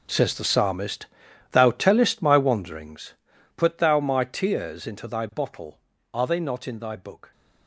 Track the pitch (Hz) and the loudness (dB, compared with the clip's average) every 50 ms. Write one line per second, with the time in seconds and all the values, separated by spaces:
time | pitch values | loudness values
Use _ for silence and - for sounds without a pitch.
0 | _ - - - 123 95 - - - - - 135 107 98 90 90 101 104 - - | _ -4 0 2 2 2 0 -6 -4 0 0 0 0 0 -2 -4 -6 -8 -8 -12
1 | - _ _ _ - - - _ _ _ - 127 127 123 - - - 190 214 226 | -14 _ _ _ -20 -20 -20 _ _ _ 4 6 6 6 4 4 4 4 6 6
2 | 240 - - - 170 147 143 143 135 135 120 104 90 - 80 78 78 78 78 - | 4 2 0 -2 4 4 4 6 6 2 0 0 -2 -8 -12 -12 -12 -14 -16 -18
3 | - - - _ _ _ _ _ _ _ _ - 170 170 - _ 170 160 151 151 | -18 -20 -20 _ _ _ _ _ _ _ _ -2 -2 -2 0 _ 0 2 2 2
4 | 147 135 135 131 127 127 - - 196 208 196 123 87 82 78 87 - 120 107 - | 0 0 0 0 -2 -2 -4 -4 -2 -2 -2 -2 -4 -6 -10 -10 -10 -10 -10 -10
5 | - 110 117 113 113 107 - - 143 - - - 85 78 - _ _ _ _ _ | -10 -8 -6 -6 -6 -6 -6 -8 -8 -8 -8 -14 -14 -14 -16 _ _ _ _ _
6 | _ _ - 117 127 131 170 180 170 147 123 - - 135 117 110 113 110 110 95 | _ _ -4 -4 -2 -2 -2 -4 -2 -4 -6 -6 -8 -10 -10 -8 -8 -10 -10 -10
7 | _ 101 85 _ - - _ _ _ _ _ _ _ | _ -16 -16 _ -20 -20 _ _ _ _ _ _ _